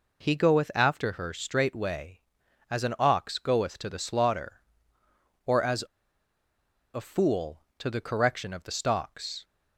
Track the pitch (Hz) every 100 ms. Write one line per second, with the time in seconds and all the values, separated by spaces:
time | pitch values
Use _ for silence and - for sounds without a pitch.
0 | _ _ - 151 165 156 147 - 131 -
1 | 113 98 87 - - 131 135 110 101 80
2 | 78 95 _ _ _ _ _ 120 120 117
3 | 139 101 - - - 123 95 - 107 90
4 | - 117 120 101 69 _ _ _ _ _
5 | _ _ _ _ - 123 123 123 - _
6 | _ _ _ _ _ _ _ _ _ 123
7 | - - 185 98 80 76 _ _ 131 113
8 | - 110 123 - 101 92 - - 127 104
9 | 76 - - - - _ _